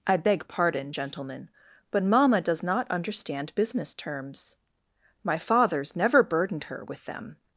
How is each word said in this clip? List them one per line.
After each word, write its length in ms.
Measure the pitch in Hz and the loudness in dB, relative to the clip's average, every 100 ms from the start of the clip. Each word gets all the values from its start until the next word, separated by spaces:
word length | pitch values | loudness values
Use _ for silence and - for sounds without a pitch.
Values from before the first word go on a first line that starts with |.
| - | 2
"I 100 | 185 | 2
beg 320 | 208 185 - | 2 0 -4
pardon, 440 | - 170 139 139 | 0 0 0 -6
gentlemen, 560 | 143 139 147 135 131 - _ - _ _ | -6 -8 -8 -10 -10 -14 _ -20 _ _
but 140 | 202 | 0
mamma 360 | 190 233 277 214 | 4 6 6 4
does 220 | 170 165 | 2 -2
not 260 | 175 202 - | 0 -2 -2
understand 640 | 180 165 - - 143 147 | -4 -2 -4 -4 -6 -4
business 400 | - 220 - 147 | 0 0 0 -6
terms; 640 | - 160 143 135 135 - - _ _ _ _ _ _ | -8 -8 -8 -8 -4 -6 -6 _ _ _ _ _ _
my 140 | 190 143 | -4 -4
fathers 580 | - 233 247 147 139 170 | 2 4 4 2 -4 0
never 260 | 220 285 | 4 6
burdened 420 | - 165 190 160 | 4 2 0 -4
her 200 | - - | -8 -12
with 220 | - - - | -10 -12 -10
them. 320 | - - 151 _ | -10 -12 -16 _